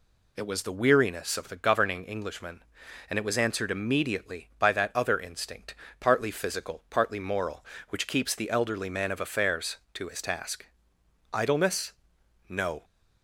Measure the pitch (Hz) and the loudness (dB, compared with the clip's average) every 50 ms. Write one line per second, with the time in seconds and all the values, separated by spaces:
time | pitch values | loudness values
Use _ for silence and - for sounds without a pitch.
0 | _ _ _ _ _ _ _ - 104 104 98 92 - - 92 95 117 131 143 139 | _ _ _ _ _ _ _ -8 -6 -4 -4 -4 -4 -4 -4 2 6 8 8 8
1 | 127 95 85 85 - - - 87 - - 98 90 - 110 110 110 104 95 90 90 | 6 4 0 -6 -6 -4 -4 -4 -4 -8 -12 0 4 4 6 6 4 2 2 -6
2 | - - 113 110 101 95 - - - 87 85 - - _ _ - - - - - | -6 -8 -8 -6 -6 -6 -8 -8 -12 -12 -12 -14 -20 _ _ -20 -20 -18 -18 -18
3 | - - - 104 104 101 101 120 117 113 - - 117 95 95 98 104 113 135 143 | -8 -2 -2 0 0 2 2 2 2 2 2 0 -2 -2 -2 -2 0 0 2 2
4 | 151 135 101 92 - - 90 85 - _ - - 107 104 101 101 98 101 - 123 | 2 0 -2 -4 -6 -10 -12 -12 -14 _ -2 4 4 4 6 4 0 2 0 0
5 | 123 - 107 92 90 87 85 - - - - - - - - - - - - _ | 2 2 2 0 0 -8 -8 -8 -8 -8 -10 -14 -14 -16 -16 -16 -20 -20 -18 _
6 | - 123 127 - 110 110 - - - 92 - 92 - - 82 - _ _ - 120 | 4 4 4 4 2 -6 -6 -4 -4 -4 -4 -4 -6 -6 -10 -10 _ _ 2 2
7 | 113 - 110 104 95 95 101 98 92 80 73 - _ - - - - _ - 101 | 2 2 0 -6 -2 0 0 0 0 0 -4 -8 _ -16 -16 -16 -8 _ -4 -4
8 | - - - 135 123 - - - 110 - 113 120 120 110 110 95 95 95 92 95 | -4 0 0 0 0 0 -2 -4 -2 0 2 2 2 0 -2 -4 -4 -4 -2 -2
9 | 98 95 95 90 95 - - 110 104 95 87 82 - - - - _ _ _ - | 0 -2 -2 -4 -4 -4 0 2 2 2 2 0 -2 -8 -8 -10 _ _ _ -8
10 | 95 82 - - - - 90 78 - - - - - _ _ _ _ _ _ _ | -8 -8 -8 -8 -4 -4 -4 -4 -4 -8 -8 -10 -10 _ _ _ _ _ _ _
11 | _ _ _ _ _ _ - 110 117 123 147 147 180 190 185 - - - _ _ | _ _ _ _ _ _ -2 0 2 2 4 4 2 2 0 -2 -6 -8 _ _
12 | _ _ _ _ _ _ _ _ _ _ 90 95 95 87 80 73 - _ _ _ | _ _ _ _ _ _ _ _ _ _ -4 -2 0 0 -2 -4 -10 _ _ _
13 | _ _ _ _ | _ _ _ _